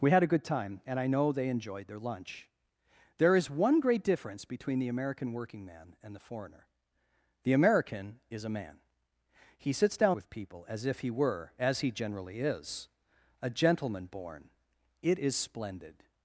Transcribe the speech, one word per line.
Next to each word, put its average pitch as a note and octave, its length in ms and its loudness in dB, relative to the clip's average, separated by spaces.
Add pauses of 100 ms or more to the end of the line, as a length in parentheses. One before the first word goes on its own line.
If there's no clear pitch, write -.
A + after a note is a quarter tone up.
We C#3 80 4
had F3+ 140 8
a E3+ 40 2
good D#3 160 2
time, G2+ 400 -4
and C3 160 -4
I B2+ 60 0
know C#3 260 2
they C3 160 -2
enjoyed A2+ 380 -6
their G#2+ 140 -12
lunch. A2 500 -10 (680)
There F3 160 8
is F3 160 4
one A3 280 4
great B3 240 4
difference B2+ 420 -2
between C3 340 -2
the B2+ 80 0
American B2+ 440 -4
working A#2 320 -8
man E2+ 380 -18
and G#2 140 -14
the G2 100 -18
foreigner. F#2+ 420 -14 (760)
The B2+ 100 4
American C3 720 2
is A2 160 -8
a A2 120 -4
man; D#2+ 260 -10 (760)
he D3 120 -2
sits G3+ 260 2
down G3 200 4
with - 160 -4
people F#2 400 -12
as A2 160 -6
if C3+ 140 -2
he B2+ 100 -4
were A2+ 480 -2
(as B2+ 240 0
he C3 100 0
generally G#2 500 -8
is) A#2 480 -4 (520)
a B2+ 80 -4
gentleman B2 560 2
born. F2 460 -12 (500)
It F3 160 0
is C#3 180 0
splendid. F#2+ 720 -8 (200)